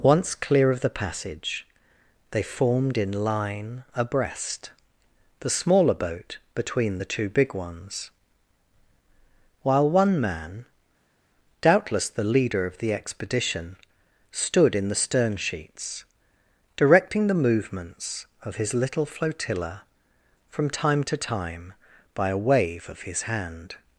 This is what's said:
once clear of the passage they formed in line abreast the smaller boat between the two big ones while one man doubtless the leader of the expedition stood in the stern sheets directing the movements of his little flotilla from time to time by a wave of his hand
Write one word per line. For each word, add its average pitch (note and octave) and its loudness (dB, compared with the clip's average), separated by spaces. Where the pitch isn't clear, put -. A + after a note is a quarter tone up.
once D3+ 6
clear C3+ 4
of B2+ -2
the C3 0
passage - -6
they A2 0
formed B2+ 0
in G2 0
line G#2+ -4
abreast - -4
the - -4
smaller E3+ 4
boat F2 -6
between A2 -2
the F#2+ -4
two G#2 -4
big C3+ 2
ones F2 -10
while C#3+ 4
one F#3 4
man F#2 -4
doubtless E3 2
the G#2+ -2
leader A2 2
of F2+ -8
the A2 -2
expedition G2 -6
stood C3+ 4
in G2 0
the G2+ -2
stern A#2 0
sheets - -10
directing F#3 4
the G3 2
movements G#2+ -2
of G#2 -10
his A2 -4
little C3 0
flotilla G2+ -6
from D3 -2
time D3 2
to D3 -2
time F2 -6
by F#2+ 0
a F#2+ 0
wave G2+ 2
of - -14
his F2 -8
hand F2 -8